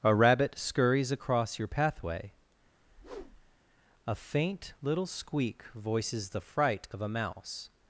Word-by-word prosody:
A 110 0 +7
rabbit 125 +5 +7
scurries 130 +1 +3
across 120 -6 0
your 110 - -2
pathway. 100 - -2 1.7
A - - -2
faint 170 +6 -2
little 160 +7 0
squeak 135 - -3
voices 110 -1 -2
the - - -5
fright 145 -9 +1
of - - -10
a 105 - -3
mouse. 115 0 -5
120 Hz, 120 wpm, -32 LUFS, 110-145 Hz, 1.7 s, A